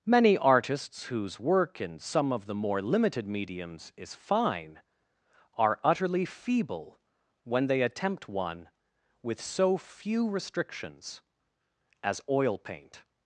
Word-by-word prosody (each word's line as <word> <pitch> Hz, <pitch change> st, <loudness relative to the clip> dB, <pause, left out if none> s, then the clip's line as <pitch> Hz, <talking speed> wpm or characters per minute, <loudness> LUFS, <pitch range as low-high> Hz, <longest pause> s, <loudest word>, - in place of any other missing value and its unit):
Many 230 Hz, -3 st, +8 dB
artists 135 Hz, -1 st, +3 dB
whose 105 Hz, -8 st, -5 dB
work 175 Hz, -, +2 dB
in 80 Hz, -3 st, -7 dB
some 145 Hz, -5 st, 0 dB
of 105 Hz, -5 st, -5 dB
the 105 Hz, -, -5 dB
more 100 Hz, -1 st, -1 dB
limited 130 Hz, -, +1 dB
mediums 90 Hz, -5 st, -8 dB
is -, -, -13 dB
fine, 80 Hz, -2 st, -1 dB, 0.8 s
are 110 Hz, -1 st, +4 dB
utterly 180 Hz, +4 st, +3 dB
feeble 240 Hz, +5 st, -3 dB, 0.5 s
when 125 Hz, +3 st, +1 dB
they 135 Hz, -1 st, +3 dB
attempt 190 Hz, -, -2 dB
one 85 Hz, -5 st, -6 dB, 0.5 s
with 115 Hz, -2 st, -5 dB
so 190 Hz, 0 st, +2 dB
few 220 Hz, +6 st, -3 dB
restrictions 170 Hz, -, -6 dB, 0.8 s
as -, -, -1 dB
oil 135 Hz, -1 st, +2 dB
paint. 70 Hz, -9 st, -14 dB
125 Hz, 120 wpm, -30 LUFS, -, 0.8 s, Many